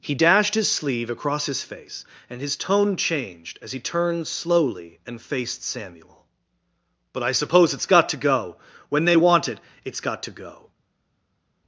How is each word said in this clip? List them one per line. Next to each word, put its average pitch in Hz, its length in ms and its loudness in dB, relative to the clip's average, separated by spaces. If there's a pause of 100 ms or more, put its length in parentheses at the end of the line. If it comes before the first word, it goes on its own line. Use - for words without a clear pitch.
He 143 120 -2
dashed 180 400 4
his 214 180 0
sleeve 120 380 -2
across 143 360 -4
his 139 160 -4
face, - 440 -14 (240)
and 123 100 -10
his 139 160 -6
tone 202 400 2
changed 95 680 -6
as 107 120 -12
he 123 60 -6
turned 170 480 -2
slowly 117 760 0
and 120 160 -10
faced 127 400 -6
Samuel. 87 640 -12 (880)
"But 123 100 -4
I 123 120 0
suppose 160 400 4
it's 127 120 -8
got 175 240 6
to 143 80 -6
go 120 380 0 (320)
when 151 160 0
they 175 140 4
want 175 340 6
it, 110 120 -8 (260)
it's 127 160 -8
got 113 220 -6
to 107 80 -12
go." 90 360 -16 (1000)